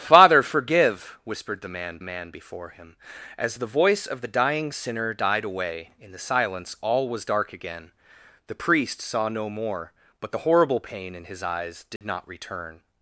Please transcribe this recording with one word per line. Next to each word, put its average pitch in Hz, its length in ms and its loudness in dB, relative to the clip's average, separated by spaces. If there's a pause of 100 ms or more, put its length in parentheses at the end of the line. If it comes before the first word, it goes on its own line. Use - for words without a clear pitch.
"Father, 165 400 10
forgive" 131 840 0
whispered 107 360 -8
the 98 80 -12
man 87 340 -8
man 90 300 -10
before 85 400 -14
him. 82 260 -20 (400)
As 117 200 -4
the 120 200 -4
voice 196 300 4
of 123 160 -8
the 113 100 -10
dying 147 400 0
sinner 113 400 -4
died 104 320 0
away 90 540 -6
in 101 120 -20
the 92 60 -16
silence 98 640 -2
all 123 260 0
was 117 160 -6
dark 104 300 -2
again. 85 380 -12 (560)
The - 80 -10
priest 156 440 0
saw 110 300 -2
no 110 220 -4
more, 104 420 -6 (280)
but 107 100 -8
the - 180 -2
horrible 156 320 6
pain 92 340 -12
in 87 100 -14
his 92 180 -12
eyes 87 400 -6
did 104 240 -14
not 92 200 -6
return. 85 540 -12 (200)